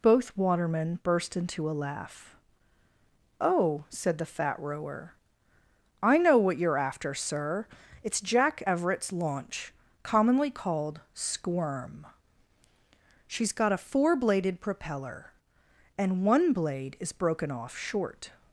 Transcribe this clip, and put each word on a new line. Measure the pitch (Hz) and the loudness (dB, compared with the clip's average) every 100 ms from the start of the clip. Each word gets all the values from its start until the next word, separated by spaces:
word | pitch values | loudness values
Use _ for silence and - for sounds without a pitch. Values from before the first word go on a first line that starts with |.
Both | 220 247 - | 8 6 4
watermen | 190 185 175 170 160 160 - | -2 0 2 0 -2 -4 -4
burst | - 175 - 185 | 0 0 0 -6
into | 175 - 156 | -6 -4 -4
a | |
laugh. | 151 143 147 - - - - _ _ _ _ _ _ _ _ _ _ | -4 -4 -8 -12 -18 -20 -20 _ _ _ _ _ _ _ _ _ _
'Oh,' | 320 359 175 147 - | 2 2 2 -2 -8
said | - 185 156 | -4 -2 -2
the | |
fat | 160 - 147 - | -6 -4 -4 -4
rower, | 147 147 147 143 165 _ _ _ _ _ _ _ _ _ | -8 -8 -10 -12 -14 _ _ _ _ _ _ _ _ _
'I | 226 302 | 4 6
know | 349 254 | 8 6
what | 190 156 | 4 2
you're | 170 139 | 0 0
after, | 135 - 143 | -2 -4 -8
sir | 139 - 147 147 185 220 - - - | -6 -6 -6 -4 -6 -8 -18 -20 -12
it's | 214 - | -6 -6
Jack | 185 240 285 - | 0 2 2 0
Everett's | 196 175 175 190 - | -2 0 0 -2 -4
launch, | 180 165 139 - - - _ _ _ | -4 -2 -4 -8 -12 -14 _ _ _
commonly | - 220 226 254 294 | 0 4 6 4 2
called | - 190 156 151 156 _ | -2 -4 -2 -4 -8 _
"Squirm". | - - - 180 175 156 135 127 147 151 _ _ _ _ _ _ _ _ _ _ _ _ | -8 -8 -6 -4 -2 -2 -4 -8 -14 -20 _ _ _ _ _ _ _ _ _ _ _ _
She's | - 220 | -4 -4
got | - 214 | 0 0
a | 185 | 0
four | - 269 302 | 0 2 4
bladed | 311 233 196 190 180 | 4 4 2 0 -4
propeller, | 208 190 156 143 135 - - _ _ _ _ _ _ - | -6 -6 -8 -8 -8 -12 -18 _ _ _ _ _ _ -2
and | 196 185 | 0 2
one | 196 262 349 | 4 6 4
blade | 190 156 135 135 - | 2 0 -4 -8 -8
is | 165 | -10
broken | - 170 160 147 | 0 0 0 -4
off | 123 120 - | -4 -8 -10
short. | - 208 170 - - - _ | -6 -4 -4 -8 -20 -20 _